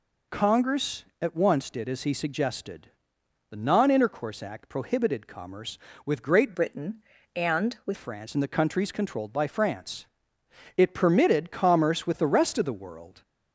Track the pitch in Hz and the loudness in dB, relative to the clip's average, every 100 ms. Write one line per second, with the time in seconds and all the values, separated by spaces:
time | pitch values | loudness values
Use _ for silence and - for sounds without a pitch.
0 | _ _ _ - 202 226 254 285 - - | _ _ _ 0 2 4 2 -2 -4 -8
1 | _ _ 165 160 196 147 - 123 110 131 | _ _ -6 0 2 2 -2 -8 -6 -4
2 | 147 139 151 139 135 - - 80 - _ | -4 -4 -6 -2 -4 -4 -12 -16 -20 _
3 | _ _ _ _ _ 104 120 185 277 269 | _ _ _ _ _ -6 2 4 4 4
4 | 247 - 110 - 101 110 _ 139 123 254 | 2 -2 -10 -8 -12 -12 _ -8 -2 0
5 | 226 120 - - 90 98 110 - - - | 0 -2 -8 -16 -14 -12 -14 -16 -20 -12
6 | - 147 127 180 262 180 165 - 151 226 | -4 -4 4 4 4 -2 -4 -2 -8 -10
7 | _ _ _ 175 170 160 220 - - 202 | _ _ _ -4 0 2 0 -4 -8 -8
8 | - 104 113 147 139 - 156 190 196 - | -8 -12 -4 -4 -2 0 0 0 -4 -4
9 | 208 117 107 139 147 - 208 101 - - | -4 -4 -4 -2 -2 0 -2 -2 -10 -14
10 | - _ _ _ _ - - - 185 - | -16 _ _ _ _ -20 -6 2 2 4
11 | 180 180 349 156 160 - 185 170 156 165 | 4 6 4 2 0 0 4 4 4 0
12 | - 160 151 208 - - 151 101 95 82 | -4 -2 2 2 2 0 -4 -6 -12 -14
13 | 85 - _ _ _ | -18 -20 _ _ _